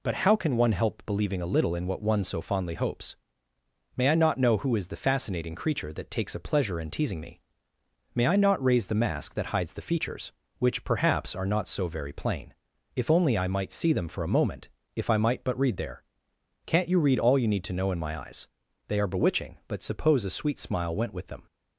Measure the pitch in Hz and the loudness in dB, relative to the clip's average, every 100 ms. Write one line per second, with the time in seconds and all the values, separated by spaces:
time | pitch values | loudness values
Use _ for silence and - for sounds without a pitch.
0 | 127 110 190 214 156 120 120 95 110 - | -4 0 2 4 2 4 2 4 0 -2
1 | - 101 101 92 87 131 110 85 90 92 | -4 -2 0 -2 0 2 2 0 -2 -2
2 | 104 107 95 87 - 98 87 82 - - | 0 0 0 -4 -2 -2 -2 -2 -4 -4
3 | - - _ _ _ _ _ _ _ - | -12 -12 _ _ _ _ _ _ _ 0
4 | 131 160 160 123 123 104 139 110 87 87 | 2 4 2 4 2 4 2 0 -2 -2
5 | 135 135 - 90 82 80 160 147 76 78 | 0 0 0 -2 -4 -4 -2 -2 -4 -8
6 | 78 - 104 - - 147 113 85 80 - | -6 -4 -2 -4 0 0 0 -2 -4 -2
7 | 143 85 53 - _ _ _ _ _ _ | -2 -2 -8 -14 _ _ _ _ _ _
8 | _ 117 123 202 196 196 127 123 104 107 | _ 0 2 4 4 2 4 2 2 0
9 | 113 76 - - 90 98 90 - - 170 | 0 -2 -4 -4 -2 -2 -2 -6 -4 -2
10 | - - - _ _ _ 123 - - 110 | -2 -8 -10 _ _ _ 0 0 -2 2
11 | 165 85 - - 95 104 - - 90 80 | 2 0 -2 -4 0 0 -2 -2 -2 -4
12 | 71 - 117 82 - _ _ _ _ - | -6 -4 -4 -4 -8 _ _ _ _ -4
13 | 123 165 170 104 92 98 95 - 170 123 | 2 2 4 2 2 -2 -2 0 2 2
14 | 85 - 82 127 127 67 - _ _ - | -2 -4 0 2 2 -2 -14 _ _ -6
15 | 107 110 110 127 - 120 135 87 73 60 | 0 2 2 0 -2 0 0 0 -6 -8
16 | _ _ _ _ _ _ - 170 - 180 | _ _ _ _ _ _ -2 -2 2 2
17 | 147 131 117 135 113 101 - 90 95 87 | 4 4 4 4 2 0 -2 -2 0 0
18 | 78 78 58 - - _ _ _ - 104 | -2 -6 -6 -8 -8 _ _ _ -4 -2
19 | 101 92 156 - 62 - _ 104 - - | 0 2 0 0 -8 -14 _ -4 -4 0
20 | 156 139 98 - 147 139 - 92 85 87 | 2 2 2 -2 -2 -2 -2 -2 0 -2
21 | 117 - - 64 - _ _ | -2 -4 -8 -14 -16 _ _